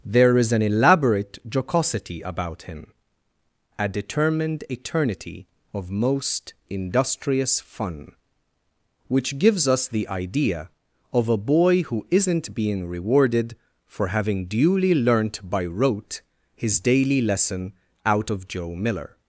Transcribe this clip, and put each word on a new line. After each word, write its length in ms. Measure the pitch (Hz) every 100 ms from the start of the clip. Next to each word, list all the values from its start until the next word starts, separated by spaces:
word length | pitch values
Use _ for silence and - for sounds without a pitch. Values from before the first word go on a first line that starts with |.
'There 340 | 104 117 123 123
is 140 | 113
an 100 | 113
elaborate 760 | 107 107 135 180 135 101 104 - 113
jocosity 720 | 131 - 175 - 107 - 85
about 420 | 92 90 87 82
him, 240 | - 78 - _ _ _ _ _ _ _ _ -
a 100 | 104
determined 760 | 101 - 147 156 160 160 156 -
eternity 760 | 127 - 165 139 92 87 87 - _ _
of 180 | 101 90
most 640 | 98 123 139 - - - _ _
industrious 880 | 98 92 113 135 - - 135 131 -
fun, 480 | - - 101 78 71 _ _ _ _ _ _ _ _ _ _
which 300 | 131 131 139
gives 300 | 202 196 139
us 200 | 127 -
the 200 | 110 104
idea 600 | 95 92 127 131 82 80 _ _ _ _
of 160 | 123 113
a 80 | 110
boy 460 | 110 156 180 180
who 220 | - 113 -
isn't 460 | 190 185 170 -
being 320 | 104 107 98 87
rewarded 680 | 87 95 139 131 117 117 117 _ _ _
for 200 | - 95
having 380 | 104 107 98
duly 500 | 90 107 160 190 185
learnt 440 | 160 120 117 110 - 95
by 180 | 98
rote 560 | 87 87 135 107 - - _ _ _
his 240 | _ 113 -
daily 420 | 123 131 135 135
lesson 520 | 113 98 - 92 92 - _ _
out 260 | 110 104 -
of 180 | 101 92
Joe 260 | 92 85
Miller.' 420 | 85 113 90 71 _